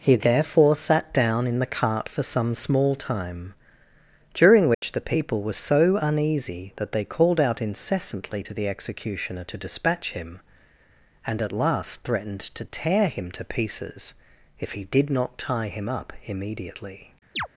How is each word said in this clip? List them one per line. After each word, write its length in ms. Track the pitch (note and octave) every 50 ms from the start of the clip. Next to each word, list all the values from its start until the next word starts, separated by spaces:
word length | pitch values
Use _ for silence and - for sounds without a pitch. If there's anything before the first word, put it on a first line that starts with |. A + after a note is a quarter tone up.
| -
He 120 | C#3 C3
therefore 600 | G#2+ - A#2+ A#2+ C3+ D3+ - - E3+ D3+ D3 D3+
sat 380 | - - - D#3+ D#3 - - -
down 320 | C3+ A#2+ A2+ A2+ A#2 B2
in 140 | B2 A#2+ B2
the 80 | B2+
cart 420 | - - - - A2+ A2 A2 - -
for 140 | - - C3+
some 320 | - - B2+ A#2 A#2 A#2
small 400 | - - - C#3 C3 C#3 C#3 C#3
time, 580 | C#3 - - B2 G2+ F2+ F2+ F2 F2 F2 G2 - _ _ _ _ _ _ _ _ _ _ _ _ _ _ _ _
during 340 | - E3 F#3+ A3+ G#3+ F3+
which 260 | C3 A#2 _ - - -
the 80 | A#2
people 420 | - - B2 A#2+ - - A#2 G#2 G2+
were 100 | G#2+ G2+
so 460 | - - - D3 D3 E3 F#3 F#3+ G3+
uneasy 720 | D#3 D3+ D3+ D3+ D3+ D#3 D#3 C#3+ B2 - F2 F2 F#2 G2 _
that 180 | - G#2+ - -
they 100 | A2 G2+
called 340 | - - - E3 F3 F3 D#3+
out 220 | C#3+ B2 A2+ -
incessantly 840 | A#2 G#2+ G2 - - - G3 F#3 - - - F#2+ - - - G2+
to 120 | F#2 - G2+
the 140 | G#2+ G#2
executioner 760 | G2+ G2 - - - G2+ - - A2+ G2+ F#2 - - F#2 F2+ F2+
to 120 | - -
dispatch 540 | - - F2+ - - - E3 F3 - - -
him, 280 | - E2+ E2+ E2+ E2+ F2+ _ _ - _ - _ _ _ _ _ _ _ _ _ _ _ _
and 160 | - A2+ G#2
at 100 | G#2+ G#2
last 520 | - G#2+ C3 D#3+ D3+ G2+ F2+ - - - -
threatened 380 | B2 A#2+ G2 G#2 G#2+ G2+ G2
to 220 | - - - - G#2+
tear 440 | - - - - D#3+ F#3 G#3+ G#3+
him 240 | D#3+ - - F2+ F2+
to 140 | - - F#2+
pieces 680 | _ - - A2+ G#2+ - - - E2+ - - - - - - - _ - _ - _ _ -
if 140 | - - -
he 100 | G#2 F#2+
did 260 | - - C3+ C#3+ C#3+
not 300 | C#3 B2+ B2 - - -
tie 300 | - - B2+ A#2 A2 G#2
him 200 | - G#2+ G2+ A2
up 240 | B2+ G2+ - - - - -
immediately. 880 | - G2+ F#2+ G2 G#2 G#2+ G2+ F#2+ F2 - - G2+ G2 F#2+ - - - _ _ _ _ _ - - - _